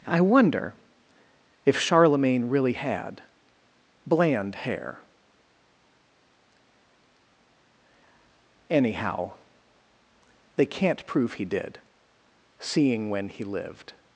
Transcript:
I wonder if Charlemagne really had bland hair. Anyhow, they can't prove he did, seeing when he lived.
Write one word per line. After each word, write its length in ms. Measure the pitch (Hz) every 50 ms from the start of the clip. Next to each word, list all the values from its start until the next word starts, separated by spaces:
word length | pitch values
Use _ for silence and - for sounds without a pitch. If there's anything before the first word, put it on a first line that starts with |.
| _
I 160 | - 175 170
wonder 520 | 180 190 233 269 240 160 - - - - - - _ _ _ _ _ _ _ _ _ _ _ _ _ _ _ _ _
if 140 | 143 135 -
Charlemagne 720 | - - 175 165 170 160 147 139 139 131 127 127 117 120
really 240 | 135 139 131 127 110
had 480 | - 147 135 107 90 - - - - - _ _ _ _ _ _ _ _ _ _ _ _ _ _ _ _
bland 500 | - - 160 175 160 131 107 98 101 98
hair. 440 | - - 131 98 - 62 62 - - - _ _ _ _ _ _ _ _ _ _ _ _ _ _ _ _ _ _ _ _ _ _ _ _ _ _ _ _ _ _ _ _ _ _ _ _ _ _ _ _ _ _ _ _ _ _ _ _ _ _ _ _ _ _ _ _ _ _ _ _ _ _ _ _ _ _ _ _ _ _ _ _ _
Anyhow, 640 | 165 147 131 113 104 101 110 98 - - 90 - - - _ _ _ _ _ _ _ _ _ _ _ _ _ _ _ _ _ _ _ _ _ _ _
they 100 | - 143
can't 400 | - - - 190 180 151 - -
prove 280 | - - 156 120 113 -
he 120 | - 101
did, 340 | 90 101 92 - - - - _ _ _ _ _ _ _ _ _ _ _ _ _ _ _ _
seeing 500 | - - - 165 147 135 120 110 107 107
when 200 | 101 101 98 95
he 140 | - - 104
lived. 500 | 101 101 90 85 82 95 - - - - _ _ _ _